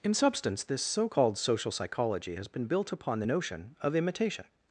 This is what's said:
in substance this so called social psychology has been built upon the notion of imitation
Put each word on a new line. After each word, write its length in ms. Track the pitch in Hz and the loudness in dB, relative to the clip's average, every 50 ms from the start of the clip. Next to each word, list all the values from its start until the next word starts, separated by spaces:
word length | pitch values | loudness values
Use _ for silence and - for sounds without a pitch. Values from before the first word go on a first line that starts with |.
| - | 2
in 120 | 208 214 | 2 2
substance 480 | - 277 277 233 - - 107 98 - - | 4 4 4 4 2 -2 -2 -2 -2 -4
this 180 | - 139 127 | -4 -4 -4
so 260 | - - - 208 220 | -2 -2 0 0 0
called 320 | 220 - - 131 113 101 | 2 4 6 6 6 4
social 360 | - - - 117 110 - 113 - | 0 0 0 0 0 0 -4 -4
psychology 640 | - 95 90 - - 120 113 101 90 - 92 85 | -4 -6 -4 -2 0 0 0 0 -2 -4 -6 -6
has 100 | 90 104 | -6 -8
been 200 | - - 131 120 | -8 -4 -4 -2
built 260 | 113 160 190 202 - 190 | 0 0 0 0 -2 -6
upon 260 | - - - 113 110 | -4 -2 -2 0 0
the 80 | 104 | 2
notion 520 | 110 135 180 165 - - 80 87 113 143 _ | 0 0 0 -2 -4 -6 -8 -10 -14 -10 _
of 160 | - 147 151 | -2 0 2
imitation 480 | 165 165 180 175 - 220 214 - - - _ _ _ _ _ | 2 2 0 0 0 -2 -2 -2 -6 -12 _ _ _ _ _